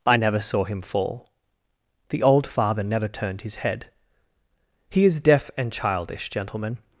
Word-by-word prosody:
I 125 0 +7
never 110 -2 +2
saw 105 -1 0
him 100 0 -6
fall.... 90 - -4 0.8
The - - -3
old 135 +1 +6
father 105 0 0
never 110 +1 -1
turned 100 -1 -6
his 110 0 -8
head. - - -4 1.0
He 190 +1 +4
is 165 -6 +4
deaf 150 -2 +5
and 125 -3 -3
childish, 95 -5 -3
gentlemen. 110 +3 -6
110 Hz, 155 wpm, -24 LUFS, 105-125 Hz, 1.0 s, I